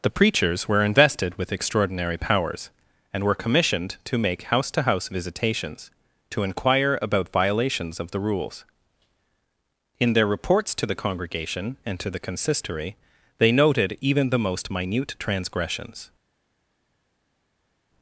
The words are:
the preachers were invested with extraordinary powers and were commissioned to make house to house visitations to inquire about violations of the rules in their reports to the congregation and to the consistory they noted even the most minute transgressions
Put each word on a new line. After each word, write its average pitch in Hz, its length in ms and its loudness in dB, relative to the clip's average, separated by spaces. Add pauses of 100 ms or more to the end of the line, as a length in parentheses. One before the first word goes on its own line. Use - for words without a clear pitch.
the - 60 2
preachers 101 580 2
were 104 160 4
invested 104 540 4
with 92 140 -4
extraordinary 90 640 0
powers 90 540 0 (420)
and 98 100 -2
were 101 120 4
commissioned 113 680 0
to 127 120 -2
make 98 260 0
house - 280 0
to 156 100 -2
house 110 280 0
visitations 90 840 -4 (400)
to - 100 -2
inquire 131 640 0
about 101 260 0
violations 98 720 0
of 87 100 -8
the 98 100 -4
rules 95 460 -4 (1300)
in 120 140 4
their 110 120 6
reports 180 500 2
to - 120 -4
the 101 80 -2
congregation 90 880 -4
and 95 140 -4
to 98 120 -4
the 87 80 -6
consistory 90 760 -4 (420)
they 113 140 6
noted 127 500 4
even 135 260 2
the 123 100 2
most 95 320 -2
minute 95 500 -4
transgressions - 920 -4 (1900)